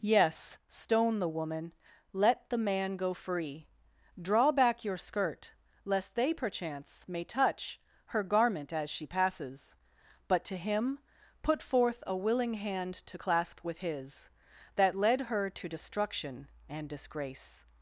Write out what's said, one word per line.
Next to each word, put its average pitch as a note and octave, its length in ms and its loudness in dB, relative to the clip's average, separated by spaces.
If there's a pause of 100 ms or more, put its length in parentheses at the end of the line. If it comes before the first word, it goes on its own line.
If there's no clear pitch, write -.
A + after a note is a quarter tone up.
Yes, G3+ 540 4 (100)
stone A3+ 520 2
the F3+ 100 0
woman, D#3+ 460 -4 (360)
let G#3 380 2
the A#3+ 80 0
man F#3+ 400 -2
go F#3 160 -2
free! D#3+ 540 -6 (520)
Draw G#3+ 320 4
back B3 320 2
your F#3+ 140 -4
skirt, - 560 -4 (320)
lest F#3+ 300 0
they C#4+ 180 2
perchance E3+ 760 -6
may F3 160 -4
touch - 560 0 (260)
Her G#3+ 180 -2
garment G3 500 2
as D#3 160 -2
she - 160 -8
passes; D#3+ 680 -4 (520)
but F3 180 2
to F#3+ 120 -6
him G#3+ 400 -2 (460)
Put D#4 180 2
forth A#3+ 460 2
a F#3+ 80 -2
willing A3+ 400 0
hand F#3+ 400 -4
to - 240 -14
clasp E3+ 480 0
with E3 140 -4
his C#3+ 520 -6 (460)
That F#3+ 180 6
led A3+ 280 2
her G#3+ 260 0
to - 180 -8
destruction D#3 800 -6 (220)
and D3+ 180 -6
disgrace. - 760 -8 (160)